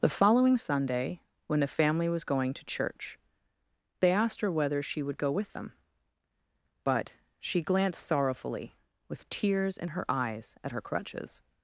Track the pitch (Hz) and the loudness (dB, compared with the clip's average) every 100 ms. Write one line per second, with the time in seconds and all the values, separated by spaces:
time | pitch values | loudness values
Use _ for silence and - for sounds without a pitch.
0 | 151 - 202 240 254 254 - 143 135 123 | 2 4 6 6 4 2 2 -2 0 -2
1 | 139 180 _ _ - 151 143 - 151 160 | -2 -6 _ _ -2 0 2 2 2 2
2 | 170 170 - 139 131 - - - 120 - | 0 -2 0 0 0 -4 -8 -4 -4 -4
3 | - - _ _ _ _ _ _ _ _ | -16 -16 _ _ _ _ _ _ _ _
4 | 180 190 226 - 202 160 147 143 143 - | 4 4 0 0 -2 2 0 0 -4 -4
5 | 139 139 143 156 214 - - _ _ _ | -4 -2 0 0 -4 -8 -12 _ _ _
6 | _ _ _ _ _ _ _ _ - 123 | _ _ _ _ _ _ _ _ 0 0
7 | - - _ _ - 180 156 185 190 - | -2 -14 _ _ -4 -2 2 2 2 -2
8 | - 147 135 131 127 117 - _ _ _ | -2 2 2 0 -6 -6 -8 _ _ _
9 | _ 147 - - 202 196 190 - 175 165 | _ -12 -6 -2 2 2 0 -4 -6 -4
10 | - 135 120 110 - - 139 120 - - | -2 -2 -2 -4 -12 -10 -6 -6 -4 -6
11 | - - - - _ _ | -4 -10 -10 -16 _ _